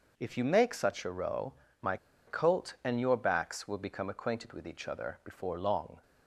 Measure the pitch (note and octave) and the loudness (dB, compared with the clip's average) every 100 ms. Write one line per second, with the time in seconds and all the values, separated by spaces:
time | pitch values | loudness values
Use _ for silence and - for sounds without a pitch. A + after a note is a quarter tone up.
0 | _ _ A#2+ - B2 F#3+ A#3+ - G2 - | _ _ -6 0 4 6 6 4 0 0
1 | F2+ F2+ F2 A#1+ - - _ _ G2 F#2+ | -6 -4 -2 -2 -4 -10 _ _ -2 -2
2 | _ _ - - D#3+ F3+ - - C3 A#2+ | _ _ -10 2 4 4 -2 -4 0 2
3 | B2+ B2 G2+ F2 E2+ - - G2+ G2 - | 4 4 4 2 0 -8 -6 -4 -4 -4
4 | G2 G2 B2 A#2 - F2 E2 D#2 - C#2+ | -6 -2 -2 -4 -6 -10 -10 -10 -8 -6
5 | A1+ - - - F#2+ E2+ F#2+ F#2+ - - | -6 -8 -18 -8 -6 -2 0 0 -2 -18
6 | _ _ | _ _